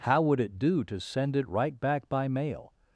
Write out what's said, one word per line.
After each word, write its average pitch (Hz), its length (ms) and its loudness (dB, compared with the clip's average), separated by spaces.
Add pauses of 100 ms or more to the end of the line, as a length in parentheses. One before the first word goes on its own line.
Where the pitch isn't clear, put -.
How 135 220 4
would 147 160 4
it 101 180 -2
do 143 280 2
to 101 140 -6
send 135 360 -2
it 135 120 0
right 120 320 -2
back 143 300 -2
by 135 180 0
mail 131 460 -4 (220)